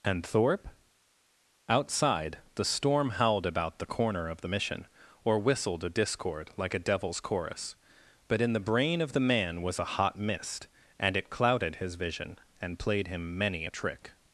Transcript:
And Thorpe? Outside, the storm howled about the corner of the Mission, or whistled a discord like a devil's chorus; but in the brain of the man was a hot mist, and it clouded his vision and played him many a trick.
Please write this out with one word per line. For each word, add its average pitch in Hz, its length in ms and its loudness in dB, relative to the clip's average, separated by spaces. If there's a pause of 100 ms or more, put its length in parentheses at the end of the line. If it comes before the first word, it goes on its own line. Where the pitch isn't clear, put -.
And 90 220 0
Thorpe? 123 420 2 (1000)
Outside, 117 720 2 (160)
the 101 100 0
storm 143 460 2
howled 104 340 4
about 82 320 -2
the 85 80 -6
corner 98 440 0
of 82 120 -8
the 90 60 -6
Mission, - 420 -4 (380)
or 110 140 4
whistled 101 440 0
a 87 60 -4
discord 85 680 -2
like 92 180 -2
a 95 60 -2
devil's 92 400 0
chorus; - 560 -4 (540)
but 110 120 2
in 120 120 4
the 107 100 0
brain 135 380 2
of 151 100 -2
the 135 140 2
man 95 360 2
was 90 160 0
a - 220 -2
hot 98 180 2
mist, 104 520 -4 (300)
and 98 180 2
it - 120 -2
clouded 120 460 2
his 90 220 -6
vision 85 420 -6 (220)
and 87 180 -6
played 101 300 0
him 85 280 -6
many 92 280 -2
a 80 80 -8
trick. - 460 -8 (180)